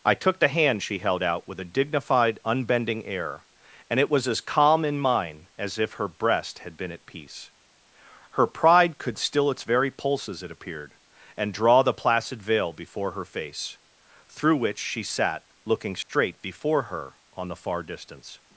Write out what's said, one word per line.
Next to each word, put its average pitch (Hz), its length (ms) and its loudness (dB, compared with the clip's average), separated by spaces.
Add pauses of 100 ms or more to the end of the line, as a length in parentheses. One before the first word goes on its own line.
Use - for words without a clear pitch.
I 107 120 4
took - 240 0
the 151 80 6
hand 139 340 2
she 101 160 -4
held 92 240 0
out 85 260 0
with 90 120 -10
a 92 60 -8
dignified, 127 800 2
unbending 117 600 0
air, 85 400 -6 (420)
and 117 120 0
it 143 100 2
was 135 180 2
as 113 140 -2
calm 156 420 4
in 147 160 -2
mine 90 500 -2 (100)
as 101 180 -6
if 110 160 -2
her 104 140 -4
breast 104 520 -2
had 87 160 -14
been 90 160 -8
at - 140 -14
peace. - 460 -16 (800)
Her 123 160 4
pride 170 500 6
could - 220 -6
still 143 320 0
its - 120 -6
very 127 280 2
pulses, 135 500 -4
it 90 80 -10
appeared, 78 460 -12 (420)
and 104 160 -2
draw 117 300 6
the 127 100 2
placid 117 480 0
veil 98 320 0
before 90 380 -6
her 92 140 -8
face, - 520 -10 (500)
through 156 280 2
which 113 240 -2
she - 240 -6
sat 87 400 -2 (200)
looking 107 320 -2
straight - 460 -2
before 143 400 -2
her 85 360 -10 (160)
on 92 140 -8
the 85 80 -6
far 87 260 -6
distance. 80 560 -14 (180)